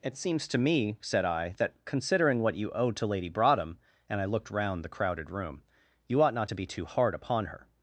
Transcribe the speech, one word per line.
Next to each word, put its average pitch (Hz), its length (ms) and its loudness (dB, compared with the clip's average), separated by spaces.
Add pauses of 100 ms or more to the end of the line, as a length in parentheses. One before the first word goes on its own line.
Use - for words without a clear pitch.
"It 135 120 -6
seems 165 340 -2
to - 80 2
me," 123 440 2
said 95 240 0
I, 85 320 -2
"that, - 160 0 (120)
considering 143 560 2
what 110 140 2
you 104 160 -4
owe 120 200 0
to 110 140 -2
Lady 98 240 -2
Broadhem," 98 500 2 (280)
and 104 140 -2
I 98 40 0
looked 110 260 -2
round 101 320 0
the 85 60 -10
crowded 85 400 -2
room, 85 340 -6 (440)
"you 127 140 2
ought 147 120 4
not 113 160 -2
to - 80 -6
be 95 120 -4
too - 180 -6
hard 110 300 2
upon 110 320 -2
her." - 220 -14 (140)